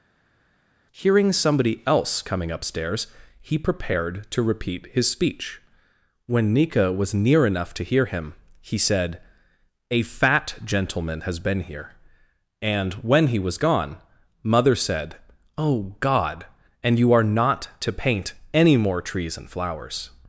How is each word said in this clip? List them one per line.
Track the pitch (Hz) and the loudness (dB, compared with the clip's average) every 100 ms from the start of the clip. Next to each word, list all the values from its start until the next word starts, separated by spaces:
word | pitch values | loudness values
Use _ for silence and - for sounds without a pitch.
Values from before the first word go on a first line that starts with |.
| _ _ _ _ _ _ _ _ _ | _ _ _ _ _ _ _ _ _
Hearing | - 196 202 196 | -2 2 4 4
somebody | 180 156 147 120 110 - | 2 2 2 2 0 0
else | 147 - - | 0 0 -6
coming | - 95 82 | -4 -6 -4
upstairs, | 80 - 82 82 107 - - - _ | -6 -6 -6 -4 -6 -8 -14 -20 _
he | - 151 | -6 -2
prepared | - - - 90 85 95 104 | -2 -4 -4 -2 -4 -8 -6
to | - | -2
repeat | 113 107 - 90 - | 0 -2 -4 -8 -4
his | 127 117 | -2 0
speech. | - 175 - - - _ _ _ _ _ _ - | 0 -2 -2 -14 -16 _ _ _ _ _ _ -2
When | 120 107 | 0 2
Nika | 123 165 127 95 | 2 2 2 2
was | 92 98 | 0 0
near | 101 110 156 117 | 2 4 4 4
enough | 90 87 - | 0 -4 -8
to | |
hear | 85 127 123 | 0 0 0
him | 87 78 - - - | -4 -8 -16 -20 -20
he | - 107 | -8 -4
said: | - 101 85 82 - _ _ _ _ _ _ | 0 0 -2 -6 -16 _ _ _ _ _ _
"A | 120 | -2
fat | 113 - 135 147 - - | -2 0 2 2 -2 -12
gentleman | 110 101 95 90 80 78 | -2 -2 -2 -4 -6 -6
has | 95 82 | -6 -4
been | 92 98 | -4 -4
here, | 85 73 - - - _ _ _ _ _ | -6 -12 -14 -20 -20 _ _ _ _ _
and | 110 104 95 | -4 -2 -4
when | 98 110 147 151 | -6 2 4 4
he | 113 | 2
was | 92 - | -2 0
gone | 160 131 73 80 _ _ _ _ | 0 0 -2 -10 _ _ _ _
mother | 110 117 131 | 2 4 4
said: | 120 - 82 76 - - _ _ - | 2 -2 -4 -6 -14 -20 _ _ -4
'Oh | 156 123 95 98 | -2 -2 -4 -4
God!' | 135 131 78 - - _ _ _ | 0 0 0 -8 -16 _ _ _
and | 120 120 | 0 4
you | 120 | 6
are | 117 | 6
not | 110 110 123 - - - | 4 2 2 0 -6 -6
to | - | -6
paint | 95 135 107 - - - | -2 -2 -2 -4 -14 -2
any | 156 170 131 | 4 6 6
more | 104 90 | 4 0
trees | - 95 82 - | -4 -4 -4 -6
and | - | -10
flowers." | 90 90 78 60 - - - | -6 -6 -6 -10 -12 -14 -20